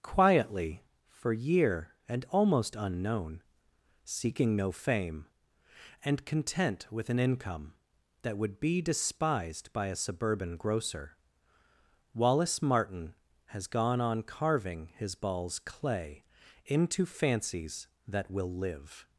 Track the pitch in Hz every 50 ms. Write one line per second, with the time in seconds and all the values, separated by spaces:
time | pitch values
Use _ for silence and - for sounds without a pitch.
0 | - - - 196 185 196 190 147 107 - 104 95 85 80 80 - _ _ _ _
1 | _ _ - - - 120 113 110 120 147 170 185 160 113 90 80 78 - _ _
2 | _ - 120 123 - - - 196 208 208 170 123 107 - - 107 104 98 90 90
3 | 92 107 113 107 87 78 80 87 _ _ _ _ _ _ _ _ _ _ _ _
4 | _ - - - - 117 117 - 139 113 107 101 98 98 90 - - 139 123 104
5 | 92 85 80 76 76 _ _ _ _ _ _ _ _ _ - - - - - _
6 | - 143 143 135 - - 156 156 147 - - 180 185 139 98 - - - 110 113
7 | 110 - 120 123 127 131 127 127 - 95 87 78 73 76 - _ _ _ _ _
8 | _ _ _ _ - 120 104 101 110 104 98 _ - 156 175 180 160 170 151 -
9 | - - - _ 165 156 151 110 85 80 80 - - - _ 110 101 98 92 -
10 | - - 92 87 117 110 110 95 95 85 85 85 - 107 107 113 - - - 76
11 | 71 71 - _ _ _ _ _ _ _ _ _ _ _ _ _ _ _ _ _
12 | _ _ _ 113 117 123 131 151 170 165 - - 160 139 127 117 101 95 95 87
13 | 80 80 - _ _ _ _ _ _ - - 101 95 - - 117 113 120 123 123
14 | 120 117 113 110 107 - - - 151 160 156 127 98 92 85 80 82 90 - -
15 | 110 98 87 _ - 101 92 90 87 87 - - _ - - - - 143 113 92
16 | 82 73 73 - _ _ _ _ - - - - _ - 139 151 175 165 - -
17 | 180 - - - 170 143 120 110 - - - 87 80 78 - - - _ _ _
18 | _ - 101 101 95 - 92 98 92 90 90 90 95 92 82 71 71 73 - -
19 | - _ _